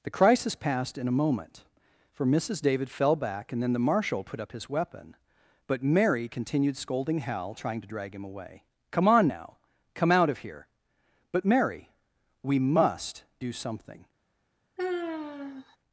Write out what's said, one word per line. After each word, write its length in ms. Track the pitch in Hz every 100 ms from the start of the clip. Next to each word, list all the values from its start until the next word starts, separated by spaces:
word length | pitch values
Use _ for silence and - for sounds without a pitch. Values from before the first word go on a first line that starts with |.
The 80 | -
crisis 440 | - 196 247 220
passed 420 | - 156 127 127 -
in 100 | 123
a 100 | 127
moment, 480 | 151 117 80 - _ _ _ _ _
for 120 | -
Missus 360 | 127 151 - 202
David 280 | 143 135 135
fell 280 | - 139 156
back, 340 | 120 98 -
and 100 | 120
then 120 | 123
the 60 | 120
marshal 440 | 127 196 202 104
put 160 | - -
up 140 | 107
his 160 | 117 -
weapon. 480 | 143 170 98 80 - _ _ _ _ -
But 160 | 131
Mary 460 | 135 170 214 123 117
continued 480 | - 113 147 143 135
scolding 420 | - 131 135 160
Hal, 340 | 131 104 90
trying 280 | 110 123 113
to 60 | 101
drag 280 | 107 101
him 80 | 98
away. 400 | 98 98 87 82 _ _ _
"Come 180 | - 190
on 180 | 233
now! 320 | 165 85 82 _ _ _ _
Come 180 | - 170
out 160 | 180 160
of 100 | 123
here!" 280 | 107 76 - _ _ _ _ _ _
"But, 140 | 180 190
Mary! 440 | 254 151 78 - _ _ _ _ _
We 180 | 131 139
must 640 | 131 160 151 85 - - _ _
do 140 | 123
something!" 520 | 113 - 110 - 104 95 _ _ _ _ _ _ - 370 349 339 320 302 285 277 269 - _ _